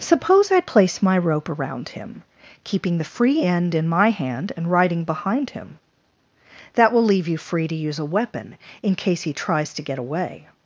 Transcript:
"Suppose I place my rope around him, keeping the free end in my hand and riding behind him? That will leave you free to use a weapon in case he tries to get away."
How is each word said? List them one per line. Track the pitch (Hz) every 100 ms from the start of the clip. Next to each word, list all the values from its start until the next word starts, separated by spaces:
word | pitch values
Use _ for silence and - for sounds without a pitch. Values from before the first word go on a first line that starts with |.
"Suppose | - 320 - 381 415
I | 370
place | - 220 185 -
my | 190
rope | 190 175 151 147
around | 151 135 127 -
him, | 113 101 - - _ - -
keeping | - 190 185 170
the | 151
free | - 240 302
end | 180 175 175
in | 160 165
my | 165 220
hand | 202 131 120 185 -
and |
riding | 170 180 180 170
behind | 165 156 190 247 277
him? | - - 151 _ _ _ _ _ _ _ - -
That | - 226
will | 233
leave | 226 196 165
you | 160
free | - 170 160
to |
use | 160 151 147
a | 147
weapon | 185 233 120 107 - - -
in | 214
case | 185 196 175
he | 160
tries | 139 - 156 151
to | -
get | 143 135
away." | 123 165 170 - 151 _